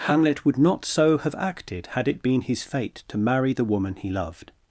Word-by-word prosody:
Hamlet 150 Hz, -1 st, +3 dB
would 145 Hz, -3 st, +3 dB
not 160 Hz, +7 st, +4 dB
so 155 Hz, -1 st, +4 dB
have 155 Hz, 0 st, -4 dB
acted 140 Hz, -, -6 dB
had 125 Hz, +1 st, -2 dB
it 140 Hz, -, -1 dB
been 125 Hz, 0 st, +2 dB
his 125 Hz, -3 st, -3 dB
fate -, -, -6 dB
to -, -, -8 dB
marry 130 Hz, +5 st, +2 dB
the 125 Hz, -, -1 dB
woman 100 Hz, -4 st, -1 dB
he 100 Hz, -, -8 dB
loved. 90 Hz, -3 st, -7 dB
130 Hz, 215 wpm, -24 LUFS, 105-150 Hz, -, not